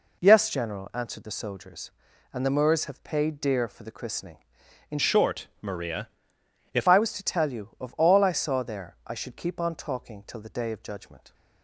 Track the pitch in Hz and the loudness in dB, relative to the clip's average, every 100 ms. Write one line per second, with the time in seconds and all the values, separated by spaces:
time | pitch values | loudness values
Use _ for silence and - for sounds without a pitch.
0 | _ _ 180 214 - 139 113 101 98 120 | _ _ 8 8 6 -4 -4 -6 -6 -8
1 | 120 - 107 - 110 98 92 87 - _ | -6 -10 -10 -8 -8 -10 -14 -16 -16 _
2 | _ _ _ 127 131 139 151 160 - - | _ _ _ -2 0 2 4 2 -2 -10
3 | - 151 151 147 143 131 117 - 107 - | -4 -2 -2 0 0 0 0 -6 -14 -10
4 | 113 - 92 80 _ _ _ - _ 147 | -8 -8 -10 -18 _ _ _ -20 _ -2
5 | - 214 123 - - _ 104 90 85 82 | 2 4 2 0 -12 _ -6 -4 -4 -6
6 | 110 _ _ _ _ _ _ 123 185 190 | -8 _ _ _ _ _ _ 0 6 6
7 | 220 - - 180 156 120 101 _ 123 - | 4 -4 -4 -2 -2 -2 -10 _ -12 2
8 | 165 196 196 165 - 131 123 104 87 _ | 6 6 4 0 -2 -2 -2 -6 -8 _
9 | - 117 127 - 170 175 170 165 - 127 | -10 -8 -8 -6 -6 -4 -4 -4 -6 -6
10 | - 101 - 113 110 - 117 110 - 101 | -6 -16 -12 -12 -6 -4 -2 -4 -8 -10
11 | - 69 - _ _ _ | -12 -20 -20 _ _ _